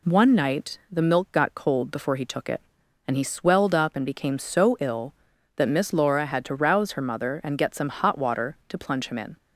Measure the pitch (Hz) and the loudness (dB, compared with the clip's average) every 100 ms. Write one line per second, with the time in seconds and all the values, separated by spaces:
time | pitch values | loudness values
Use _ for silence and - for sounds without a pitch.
0 | 175 180 247 233 139 139 - - _ 170 | 4 6 6 6 2 -2 -6 -18 _ 0
1 | 165 170 196 156 143 - - 131 135 143 | 4 2 2 0 0 0 0 0 -2 -6
2 | - 135 127 131 - 120 _ _ _ _ | -4 -4 -4 -8 -6 -8 _ _ _ _
3 | - 135 135 - 175 190 202 165 156 139 | -4 -4 -4 0 4 4 4 2 0 -2
4 | 135 135 143 135 - - 208 247 135 113 | -6 -4 -4 -4 -2 2 2 2 -2 -4
5 | 127 _ _ _ _ - 127 151 214 170 | -8 _ _ _ _ -2 0 0 0 0
6 | 147 143 147 135 - 139 151 196 208 - | 2 2 0 -4 -4 0 2 2 0 -4
7 | 131 113 123 147 151 143 151 - 147 - | -4 -4 -4 -4 -6 -2 -2 -2 -6 0
8 | 196 151 131 113 123 - _ 175 - 135 | -2 0 -2 -2 -6 -8 _ -12 -4 -4
9 | - 120 104 - _ | -4 -8 -10 -16 _